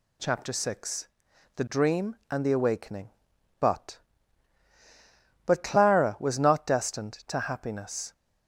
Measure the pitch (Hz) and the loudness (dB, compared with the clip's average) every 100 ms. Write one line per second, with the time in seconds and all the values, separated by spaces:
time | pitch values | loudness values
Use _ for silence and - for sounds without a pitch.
0 | _ _ - 120 - 127 - 104 - - | _ _ -4 -4 -4 -6 -6 -6 -10 -10
1 | - _ _ _ _ - 127 135 151 170 | -12 _ _ _ _ -8 -4 0 2 0
2 | 202 226 _ 139 139 135 123 110 - 104 | -4 -10 _ -2 0 2 2 0 -6 -12
3 | 104 _ _ _ _ _ 127 85 - - | -14 _ _ _ _ _ 0 0 -8 -20
4 | _ _ _ _ _ _ _ _ _ - | _ _ _ _ _ _ _ _ _ -20
5 | _ _ _ _ - 175 - 202 208 190 | _ _ _ _ 0 0 2 4 6 6
6 | 123 104 139 127 147 151 - 127 - - | 4 0 -4 2 4 4 2 0 0 -8
7 | 107 - - 135 - 127 120 104 101 - | -12 -14 -8 -8 -6 -8 -8 -10 -10 -12
8 | - _ _ _ | -12 _ _ _